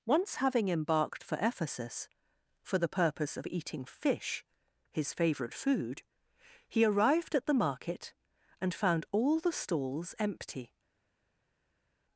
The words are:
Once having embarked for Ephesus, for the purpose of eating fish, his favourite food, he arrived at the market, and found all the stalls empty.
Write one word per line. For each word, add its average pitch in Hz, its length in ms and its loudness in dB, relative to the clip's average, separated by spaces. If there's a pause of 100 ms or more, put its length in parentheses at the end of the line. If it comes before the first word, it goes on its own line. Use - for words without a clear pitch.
Once 330 300 2
having 247 320 2
embarked 160 560 0
for - 160 -2
Ephesus, - 680 -4 (540)
for - 160 0
the 165 100 2
purpose 160 480 0
of - 100 -8
eating - 380 -6
fish, - 640 -4 (460)
his 147 200 -2
favourite 151 440 0
food, 147 480 0 (680)
he 220 160 4
arrived 220 480 2
at 285 140 0
the 294 60 2
market, 170 600 -2 (480)
and 185 140 0
found 170 360 2
all 277 280 2
the 339 120 0
stalls 147 680 -4
empty. 170 560 -6 (1400)